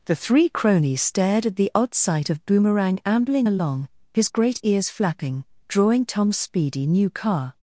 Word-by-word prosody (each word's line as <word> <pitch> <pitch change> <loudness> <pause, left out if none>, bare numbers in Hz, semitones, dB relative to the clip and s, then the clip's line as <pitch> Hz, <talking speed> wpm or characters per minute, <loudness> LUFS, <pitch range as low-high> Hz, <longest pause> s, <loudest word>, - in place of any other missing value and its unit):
The 170 - 0
three 275 - +3
cronies 155 - +1
stared 200 +4 +1
at 215 -4 -3
the 200 0 +1
odd 235 +4 +1
sight 155 -3 +1
of 160 0 -5
Boomerang 200 -2 +2
ambling 240 +4 +1
along, 155 -10 -2 0.3
his 220 -1 +2
great 230 +2 0
ears 200 -3 +1
flapping, 150 -9 -4 0.2
drawing 225 +5 +2
Tom's 205 -1 0
speedy 140 -5 -3
new 190 +4 +2
car. 155 -13 -4
200 Hz, 165 wpm, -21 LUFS, 160-220 Hz, 0.3 s, three